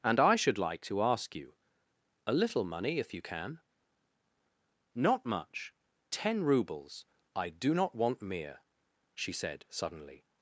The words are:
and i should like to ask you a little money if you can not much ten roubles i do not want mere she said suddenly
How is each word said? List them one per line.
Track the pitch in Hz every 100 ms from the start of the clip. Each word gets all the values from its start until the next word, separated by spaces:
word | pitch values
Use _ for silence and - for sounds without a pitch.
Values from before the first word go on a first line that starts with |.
and | 113 117
i | 160
should | 226 - 101
like | 85 85
to | - 101
ask | 113 117 -
you | 82 65 _ _ _ _ _ _ _
a | -
little | 143 226 -
money | 92 82 113 165
if | -
you | 90
can | - 82 95 160 _ _ _ _ _ _ _ _ _ _ _ _ _
not | 120 160 254 123
much | 98 - - - _ _ _ _
ten | - 214 226
roubles | 156 135 92 76 71 - - _ _ -
i | 90
do | 82 131
not | 170 190 117
want | 117 127
mere | 98 90 76 65 _ _ _ _ _ -
she | -
said | 87 87 73 -
suddenly | - 85 82 71 71 _ _